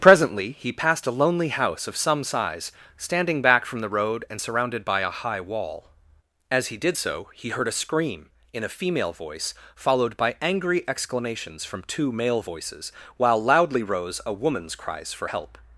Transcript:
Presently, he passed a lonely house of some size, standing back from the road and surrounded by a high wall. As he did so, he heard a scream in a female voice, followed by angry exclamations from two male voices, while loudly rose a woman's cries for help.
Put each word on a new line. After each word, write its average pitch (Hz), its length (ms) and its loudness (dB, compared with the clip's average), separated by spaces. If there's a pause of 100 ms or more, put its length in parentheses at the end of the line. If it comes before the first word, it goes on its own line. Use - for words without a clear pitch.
Presently, 131 520 8
he 123 200 -6
passed 160 320 0
a 127 60 2
lonely 160 380 2
house 117 380 -2
of 110 80 -10
some 151 280 0
size, 90 480 -4 (260)
standing 170 460 -2
back 123 240 6
from 120 140 -6
the 107 140 -4
road 107 360 0
and 107 100 -8
surrounded 117 460 -2
by 98 160 0
a 92 100 0
high 107 300 -6
wall. 90 500 -8 (640)
As 127 160 2
he 113 80 -10
did 160 200 0
so, 85 380 -6
he - 160 -10
heard 117 180 -2
a 110 60 -2
scream 147 560 -2 (240)
in 113 100 -6
a 101 60 -4
female 139 440 -2
voice, 80 420 -8 (200)
followed 127 400 2
by 120 240 0
angry 175 480 0
exclamations 120 760 -6
from 95 180 -10
two 143 300 -4
male 117 300 0
voices, 82 500 -10 (240)
while 117 260 4
loudly 139 400 6
rose 92 440 -2
a 107 80 -4
woman's 101 400 -2
cries 80 400 -8
for - 140 -6
help. - 340 -8 (180)